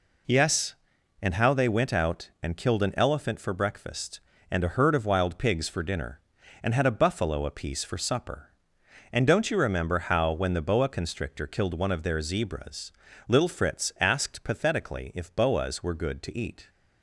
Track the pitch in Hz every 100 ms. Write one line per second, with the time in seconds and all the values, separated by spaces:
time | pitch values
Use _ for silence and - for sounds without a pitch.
0 | _ _ - 123 151 - - - _ _
1 | _ _ 101 87 120 135 127 107 127 98
2 | 82 82 - _ 80 85 131 110 98 -
3 | 127 151 - 110 - 92 101 - - -
4 | - - _ _ _ 92 87 - 147 147
5 | 107 95 90 90 117 85 78 92 82 92
6 | 60 71 _ _ - - - 123 135 110
7 | 170 - 80 73 73 - 73 69 - 76
8 | - - - - - _ _ _ _ -
9 | - 120 127 185 220 208 127 92 82 85
10 | - 87 80 80 95 87 78 110 135 -
11 | 82 - 73 - 76 - 95 85 98 87
12 | 85 80 78 98 110 76 - - - _
13 | - - - 127 170 - 87 - - -
14 | 92 131 - - - 110 151 135 - 65
15 | 65 87 85 - 123 95 65 - 87 80
16 | 82 69 - 120 101 - - _ _ _